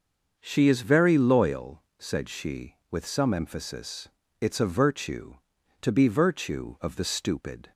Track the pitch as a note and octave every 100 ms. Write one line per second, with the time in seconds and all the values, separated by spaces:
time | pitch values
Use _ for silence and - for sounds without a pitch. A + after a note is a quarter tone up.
0 | _ _ _ _ - - C#3+ B2 G#2 D3+
1 | F3 D#3 B2 B2+ E2+ C2 B1 D#2 _ _
2 | - D#2 C2+ - D#2+ C2 B1+ _ _ E2+
3 | - - C3+ F2+ D#2+ E2 - B1+ A1+ -
4 | - _ _ _ G#2+ - G#2+ E2+ C#3+ -
5 | - B1 - C2+ _ _ _ _ - G#2+
6 | C3 G#2 F3+ D3+ - C#2+ A#1 A#1+ E2 -
7 | F2+ - - D2 C#2+ A#1+ -